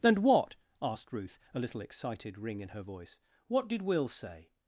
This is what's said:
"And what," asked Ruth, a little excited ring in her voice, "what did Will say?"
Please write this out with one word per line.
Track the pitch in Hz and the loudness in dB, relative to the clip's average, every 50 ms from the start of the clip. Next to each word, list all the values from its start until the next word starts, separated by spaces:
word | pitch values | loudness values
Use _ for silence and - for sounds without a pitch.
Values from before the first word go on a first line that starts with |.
| - | 8
"And | 233 220 196 | 6 6 8
what," | 202 269 254 147 - - - _ _ _ _ _ | 6 6 6 6 4 0 -12 _ _ _ _ _
asked | 151 127 110 - - _ - | -2 -2 -2 -4 -8 _ -6
Ruth, | 107 98 92 - _ _ _ - | -6 -6 -8 -12 _ _ _ -4
a | 127 | -4
little | 123 120 - 113 | -4 -4 -4 -8
excited | 101 - - - - 127 113 107 - 110 92 | -8 -8 -10 -8 -6 -6 -6 -6 -8 -12 -10
ring | 104 107 113 104 101 | -6 -6 -6 -6 -6
in | 101 90 | -8 -8
her | 104 107 95 | -10 -10 -10
voice, | 98 98 92 87 - - _ _ _ _ _ _ | -10 -12 -12 -14 -18 -20 _ _ _ _ _ _
"what | _ 233 262 247 | _ 0 0 0
did | 208 233 214 | 0 -4 -4
Will | 190 190 185 160 139 | 0 2 2 2 2
say?" | 117 - - - 95 85 80 82 _ _ _ _ | 0 -4 -8 -10 -12 -12 -14 -18 _ _ _ _